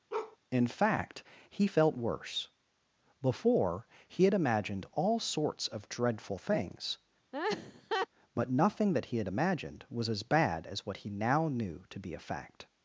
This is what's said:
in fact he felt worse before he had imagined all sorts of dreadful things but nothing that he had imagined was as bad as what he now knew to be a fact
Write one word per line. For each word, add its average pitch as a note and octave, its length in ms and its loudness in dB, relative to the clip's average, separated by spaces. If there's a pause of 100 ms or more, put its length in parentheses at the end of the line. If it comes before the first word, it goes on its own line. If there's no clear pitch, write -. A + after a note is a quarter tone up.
(500)
in A#2+ 160 4
fact - 560 -2 (260)
he G3+ 180 0
felt D#3 300 4
worse G#2+ 520 -4 (720)
before B2+ 680 2 (200)
he - 160 2
had G3 100 6
imagined G#2+ 600 2
all G#3 260 0
sorts - 480 -2
of G#2+ 220 -8
dreadful A2+ 500 -2
things - 580 -4 (1400)
but A#2+ 160 0
nothing F#3 420 4
that B2 120 2
he A#2+ 120 -4
had G#2+ 100 0
imagined B2 600 -2
was A#2 200 -2
as A2 140 -2
bad A2 440 2
as F2+ 180 -10
what G2 120 -6
he - 120 -10
now B2 400 2
knew G#2 400 -4
to - 100 -10
be F#2+ 140 -8
a - 60 -8
fact - 480 -10 (180)